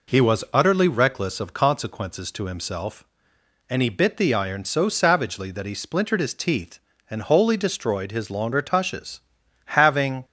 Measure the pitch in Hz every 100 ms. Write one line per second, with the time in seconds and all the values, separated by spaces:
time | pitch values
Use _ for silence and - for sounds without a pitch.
0 | _ 127 117 110 - 127 175 190 185 117
1 | 131 - 95 - 95 - 139 143 101 -
2 | 95 - 92 - 95 87 - 90 98 -
3 | _ _ _ _ _ _ _ 127 123 95
4 | 196 - 160 110 95 98 98 156 202 -
5 | 170 175 113 - 95 95 98 101 - 170
6 | 208 202 143 - - 135 85 - _ _
7 | _ 110 110 160 226 220 196 - 120 101
8 | 98 113 104 101 113 135 143 180 190 -
9 | - - _ _ _ _ - - 151 143
10 | 139 131 127